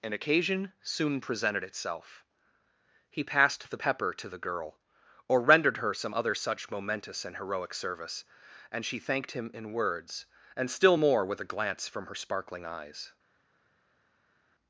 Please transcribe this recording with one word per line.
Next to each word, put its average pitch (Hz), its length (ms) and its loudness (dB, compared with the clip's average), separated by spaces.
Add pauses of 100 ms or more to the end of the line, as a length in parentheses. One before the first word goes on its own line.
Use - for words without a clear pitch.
An 107 100 -4
occasion 180 580 0 (100)
soon 147 400 0
presented 104 420 0
itself. - 640 -8 (840)
He - 140 -6
passed - 460 2
the 120 80 -6
pepper 110 380 0
to - 160 -12
the 90 100 -10
girl, 85 400 -6 (480)
or 127 140 6
rendered 143 380 8
her 107 140 0
some 107 220 -6
other 113 220 0
such - 360 -4
momentous 104 540 -6
and 90 120 -10
heroic 95 360 -4
service, 85 520 -8 (460)
and 113 140 -6
she 123 140 -6
thanked 135 320 -4
him 117 240 -6
in 110 180 -10
words, 90 540 -2 (280)
and 127 140 -2
still 180 280 6
more 139 300 4
with 98 140 -2
a 98 120 -10
glance 98 360 -2
from 95 200 -8
her 95 80 -10
sparkling 92 500 -6
eyes. 78 480 -12 (1600)